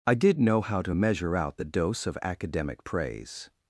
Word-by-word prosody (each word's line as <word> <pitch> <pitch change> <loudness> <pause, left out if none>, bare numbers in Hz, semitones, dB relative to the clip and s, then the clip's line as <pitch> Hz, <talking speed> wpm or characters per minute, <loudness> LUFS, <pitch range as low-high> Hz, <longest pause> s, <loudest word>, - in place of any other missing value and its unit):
I 120 - +7
did 195 +6 +5
know 110 -3 +5
how 100 -3 -2
to 90 -1 -3
measure 90 -2 +1
out 80 -6 -2
the - - -6
dose 75 - -1
of - - -4
academic 80 -4 -5
praise. - - -6
95 Hz, 195 wpm, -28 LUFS, 85-110 Hz, -, I